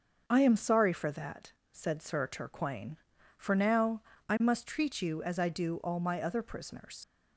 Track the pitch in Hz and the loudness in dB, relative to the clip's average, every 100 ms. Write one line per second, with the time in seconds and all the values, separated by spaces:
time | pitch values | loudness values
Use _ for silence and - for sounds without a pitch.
0 | _ _ _ 247 277 220 - 226 208 170 | _ _ _ 6 6 4 4 4 4 2
1 | 151 143 147 - - _ _ - 175 151 | -4 -4 -10 -12 -18 _ _ -8 -4 -4
2 | - 156 131 - - - 147 117 135 156 | -4 -4 -4 -6 -10 -6 -6 -6 -10 -12
3 | _ _ - _ - 196 208 226 226 226 | _ _ -20 _ 0 2 4 4 2 -2
4 | - - - 220 233 240 - - 302 - | -10 -20 -4 2 2 2 -2 -2 -2 -2
5 | 175 156 175 175 175 165 165 170 - 175 | -4 -2 -4 -2 -2 0 -2 -2 -4 -2
6 | 175 175 165 240 - - - - - - | -2 -2 -2 -4 -6 -10 -10 -14 -16 -18
7 | - _ _ | -18 _ _